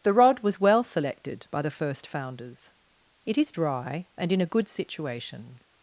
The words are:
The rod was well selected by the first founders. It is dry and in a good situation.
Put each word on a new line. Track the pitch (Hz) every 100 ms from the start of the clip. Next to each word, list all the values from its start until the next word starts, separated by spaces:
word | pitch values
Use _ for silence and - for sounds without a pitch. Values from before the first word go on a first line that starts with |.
The | 208
rod | 202 247 262
was | 208 196
well | 196 220
selected | 240 165 143 - - 98 -
by | 147
the | 147
first | - 147 131 -
founders. | 151 131 127 123 123 - _ _ _ _ _
It | - 220
is | 302
dry | - 156 127 127 147 180 -
and | 170
in | 190
a | 175
good | 226 214
situation. | - - - 151 120 - 120 117 123 _ _